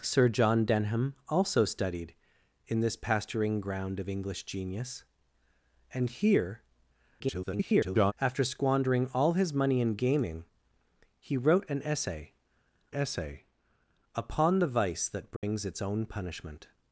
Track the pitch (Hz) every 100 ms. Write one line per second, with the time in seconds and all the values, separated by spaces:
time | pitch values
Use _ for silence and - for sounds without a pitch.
0 | - - 123 113 110 113 110 107 104 113
1 | 135 - - 160 190 131 104 - 95 87
2 | 85 _ _ _ _ _ _ 113 113 -
3 | - 107 - 117 107 107 98 95 95 95
4 | 92 98 95 92 - 95 92 98 127 -
5 | _ _ _ _ _ _ _ _ _ 131
6 | 123 - 214 170 90 110 _ _ _ _
7 | _ _ - 92 92 101 - 202 - 104
8 | 98 - 131 131 131 - 135 135 131 127
9 | 127 127 151 170 180 143 139 127 117 104
10 | 123 147 101 80 - _ _ _ _ _
11 | _ _ - 135 131 185 - 143 143 151
12 | - 80 78 _ _ _ _ _ _ 139
13 | 143 - 76 73 _ _ _ _ _ _
14 | _ - - - 160 190 165 120 98 85
15 | - 98 - - 104 107 98 - 98 104
16 | 110 104 90 - 80 73 - _ _